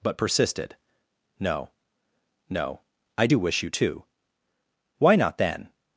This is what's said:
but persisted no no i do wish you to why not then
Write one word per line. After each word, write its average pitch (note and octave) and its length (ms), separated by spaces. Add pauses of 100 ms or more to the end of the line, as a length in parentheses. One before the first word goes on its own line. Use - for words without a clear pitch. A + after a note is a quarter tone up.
but G#2 140
persisted - 580 (640)
no D#2 300 (800)
no D2 320 (360)
i A2+ 100
do C3 140
wish F2 240
you E2+ 80
to - 340 (920)
why E3+ 180
not G#2+ 240
then E2+ 320 (280)